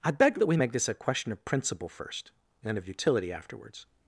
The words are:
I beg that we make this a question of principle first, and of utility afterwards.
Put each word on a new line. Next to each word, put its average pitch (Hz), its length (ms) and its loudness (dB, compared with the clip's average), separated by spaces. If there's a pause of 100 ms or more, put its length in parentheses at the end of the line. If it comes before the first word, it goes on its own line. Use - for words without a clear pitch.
I - 60 2
beg 269 300 4
that 214 80 4
we 165 100 4
make 131 160 4
this 123 180 -2
a 113 60 -4
question - 380 -2
of - 120 -8
principle 98 440 -2
first, - 420 -12 (320)
and 107 160 -2
of 87 80 -8
utility 95 460 0
afterwards. 101 540 -14 (220)